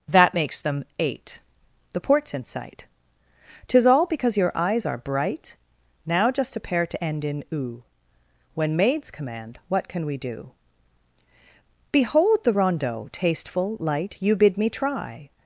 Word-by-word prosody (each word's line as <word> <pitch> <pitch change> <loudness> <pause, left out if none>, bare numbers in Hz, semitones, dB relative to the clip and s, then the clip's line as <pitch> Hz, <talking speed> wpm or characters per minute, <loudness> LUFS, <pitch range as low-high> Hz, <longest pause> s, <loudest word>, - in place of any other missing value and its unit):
That 180 -1 +7
makes 160 -5 +1
them 140 -2 -3
eight. - - -4 0.5
The 180 - -3
port's 290 +7 +2
in - - -6
sight - - -9 0.8
'Tis 250 -1 +6
all 270 +7 +7
because 250 -10 -1
your 180 -3 +3
eyes 205 +8 0
are - - -2
bright! 135 +3 -3 0.5
Now 180 +9 +3
just 265 -1 -1
a - - -3
pair 170 -4 -1
to 170 - -7
end 155 -2 -3
in 145 -1 -4
"oo" 125 -5 -6 0.7
When 155 0 -1
maids 260 - +2
command, 115 -4 -10
what 190 0 -1
can 175 -3 -5
we 145 -2 -4
do? 125 -3 -9 1.4
Behold! 310 - +4
the 240 - +4
rondeau, 160 - -1
tasteful, 180 +4 -1
light, 160 +4 -3
You 205 +2 +3
bid 205 -2 +5
me 215 +2 +2
try! 230 - -5
180 Hz, 150 wpm, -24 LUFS, 150-230 Hz, 1.4 s, That